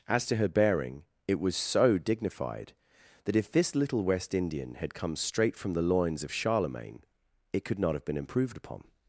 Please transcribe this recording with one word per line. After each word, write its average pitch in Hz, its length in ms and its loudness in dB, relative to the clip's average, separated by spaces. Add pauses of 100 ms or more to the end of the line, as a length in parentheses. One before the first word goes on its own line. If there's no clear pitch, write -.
As 120 200 2
to 123 100 0
her 107 100 2
bearing, 80 560 2 (240)
it 98 120 0
was 90 160 0
so 107 420 4
dignified, 78 760 -4 (520)
that 101 100 0
if 107 160 2
this 170 240 2
little 139 280 0
West 92 300 0
Indian 76 420 -2
had 78 180 -6
come 80 220 -4
straight - 400 0
from 95 180 -4
the 82 80 0
loins 85 420 2
of 69 80 -10
Charlemagne, 65 720 -4 (500)
it 98 100 -2
could 101 160 -4
not 82 140 2
have 71 120 -4
been 73 120 -2
improved 120 400 -2
upon. - 280 -14 (240)